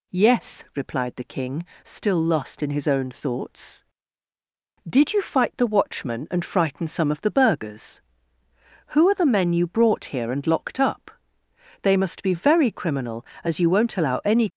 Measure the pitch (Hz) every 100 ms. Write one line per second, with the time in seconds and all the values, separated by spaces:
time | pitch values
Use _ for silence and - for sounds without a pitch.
0 | _ 180 214 240 - - - - 135 139
1 | 123 - - - 127 143 175 - - -
2 | 208 180 165 160 - - 147 143 143 139
3 | 131 - 131 123 - - - - _ _
4 | _ _ _ _ _ _ _ _ 170 254
5 | 302 415 - 269 240 - 240 208 - -
6 | - 117 - 175 - - 160 - 160 -
7 | 151 151 208 - 254 156 104 104 - -
8 | _ _ _ _ _ _ _ - _ 294
9 | 349 403 320 208 175 170 175 220 233 -
10 | - 131 117 135 151 160 - - 262 -
11 | - _ _ _ _ _ - _ 196 190
12 | 185 - 190 175 285 339 269 - 170 139
13 | 120 113 - - - 160 170 190 233 -
14 | 147 127 - 226 220